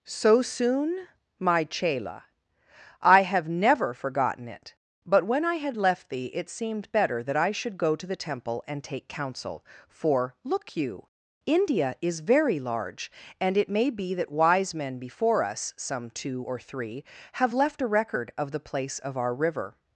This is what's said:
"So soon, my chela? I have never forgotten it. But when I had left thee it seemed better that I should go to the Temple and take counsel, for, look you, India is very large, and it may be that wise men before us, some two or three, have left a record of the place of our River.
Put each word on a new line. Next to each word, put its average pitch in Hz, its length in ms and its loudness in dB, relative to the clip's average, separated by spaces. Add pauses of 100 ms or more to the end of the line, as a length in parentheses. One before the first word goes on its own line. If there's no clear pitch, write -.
"So 226 380 4
soon, 285 680 -2 (300)
my 170 260 2
chela? 120 640 -4 (760)
I 185 200 10
have 180 260 0
never 180 460 2
forgotten 131 540 -2
it. - 260 -16 (320)
But 175 200 4
when 269 200 0
I 339 100 0
had 285 220 -4
left 190 320 2
thee 127 260 -4
it 175 140 -4
seemed 220 440 -6
better 139 300 2
that 135 140 -2
I 165 160 2
should 208 260 -6
go 156 180 2
to 165 100 -12
the 185 100 -6
Temple 120 500 -6
and 143 180 -6
take - 240 -8
counsel, 123 560 -8 (240)
for, 131 560 0
look 349 320 -4
you, 120 320 -6 (380)
India 269 560 2
is 170 180 -2
very 220 400 2
large, 117 500 -6 (300)
and 190 160 0
it 202 140 2
may 220 180 2
be 196 260 -4
that 175 180 -4
wise 170 420 4
men 139 240 -4
before 180 440 0
us, 107 340 -4
some 120 340 -8
two 127 320 -6
or 123 180 -6
three, 123 460 -8 (300)
have 240 200 0
left 277 300 0
a 254 40 -2
record 208 500 -2
of 139 140 -4
the 147 80 -6
place 135 400 -6
of 135 180 -8
our 123 180 -2
River. 135 420 -2 (180)